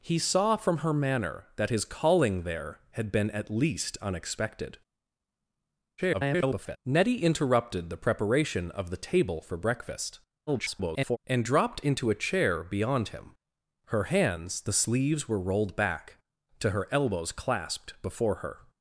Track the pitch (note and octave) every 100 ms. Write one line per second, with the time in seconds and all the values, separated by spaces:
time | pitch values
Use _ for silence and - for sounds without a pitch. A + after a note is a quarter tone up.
0 | - E3 - F#3 G#3+ G#3+ - E3 E3 D3+
1 | C3+ C3 F2 G1+ - - G#2+ A2 - -
2 | D#3 F3+ A#2+ F#2 F2 E2 D2+ - _ -
3 | A2 G#2+ G#2 G#2 - G#2+ D3+ F2+ - -
4 | G2+ F2 - - G#2+ - D2 - _ _
5 | _ _ _ _ _ _ _ _ _ -
6 | F3+ D3 C#3 E3 C3+ - - - B2+ D3
7 | G3+ B3 E3 D#3+ C#3 A#2+ - F2+ E2 E2+
8 | B2 G#2+ G#2 C3 D3+ F#2+ F2 - F2 F2+
9 | - F3+ C3+ D#2+ - E2+ G2+ A#2+ - -
10 | - - _ _ - C3 - - F2+ D#2+
11 | - A#2+ - B2+ A#2 D3 A#3 - C#3+ C3+
12 | A#2 G2+ - F#3+ C3 E2 F2 G2+ A2 C3+
13 | G#2 - G1+ _ _ _ _ _ - A2
14 | F#2+ F#3+ D3 F2 F2 - - - - B2
15 | C#3 D#3 - G#2+ F#2 G2 G#2 - G2+ E2
16 | - - _ _ _ _ A2 F#2 - C#3+
17 | C3+ F2+ E2 - - A2+ D#2 - - -
18 | F#2+ - A2+ F#2 D2+ - - _